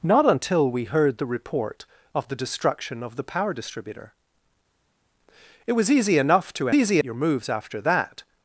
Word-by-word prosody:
Not 245 - +6
until 145 0 +2
we 120 -1 -3
heard 145 -3 +2
the 145 - -3
report 120 -2 -6 0.3
of - - -2
the 135 - -6
destruction 130 -1 -3
of 120 -1 -11
the 140 - -6
power 190 +8 -3
distributor. - - -12 1.5
It - - 0
was 230 +2 +2
easy 230 - +5
enough 165 +6 +4
to - - -2
easy 235 - +5
your 120 -4 -9
moves 135 -4 -1
after 110 - -5
that. - - 0
145 Hz, 165 wpm, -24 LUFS, 125-195 Hz, 1.5 s, Not